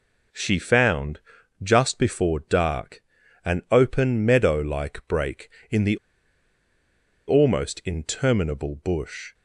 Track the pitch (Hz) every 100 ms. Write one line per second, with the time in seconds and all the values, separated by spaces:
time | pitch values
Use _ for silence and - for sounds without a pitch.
0 | _ _ _ - - 90 - 120 123 78
1 | 73 78 _ - _ _ 95 110 131 -
2 | 123 - 87 78 - 92 82 67 - -
3 | _ _ _ _ 90 87 - 120 127 -
4 | 131 117 107 127 95 76 73 71 71 -
5 | _ 85 69 - - - _ 110 101 104
6 | _ _ _ _ _ _ _ _ _ _
7 | _ _ - 135 147 73 71 - - 82
8 | - - 135 113 78 71 73 73 - 85
9 | 67 - - _